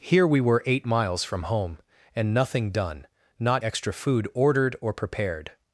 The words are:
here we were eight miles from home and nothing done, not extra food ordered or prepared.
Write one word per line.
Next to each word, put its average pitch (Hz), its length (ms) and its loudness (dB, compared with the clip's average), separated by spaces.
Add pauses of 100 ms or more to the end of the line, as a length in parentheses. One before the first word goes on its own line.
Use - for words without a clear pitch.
here 180 220 4
we 147 160 4
were 120 240 4
eight 131 180 0
miles 113 400 0
from 92 200 -4
home 90 340 -4 (380)
and 107 180 0
nothing 120 380 0
done, 85 340 -4 (340)
not 117 240 0
extra 107 320 -4
food 117 400 0
ordered 131 480 2
or 110 100 -2
prepared. 90 600 -6 (220)